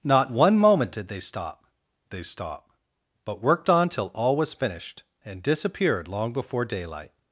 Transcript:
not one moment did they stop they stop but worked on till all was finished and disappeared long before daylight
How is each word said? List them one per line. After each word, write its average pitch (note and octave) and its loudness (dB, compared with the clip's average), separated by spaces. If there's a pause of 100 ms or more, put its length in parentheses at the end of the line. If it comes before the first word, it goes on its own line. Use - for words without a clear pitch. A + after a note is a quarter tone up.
not C3+ 4
one E3 6
moment G3+ 4
did G2+ -8
they G2+ -8
stop F2 -8 (440)
they F#2 -10
stop - -10 (520)
but G#2 -8
worked D#3+ 2
on F3 4
till G2 -4
all B2 0
was D3+ -2
finished - -8 (200)
and F#2+ -12
disappeared D3+ 0
long G#2 -4
before B2 -4
daylight E2 -8 (200)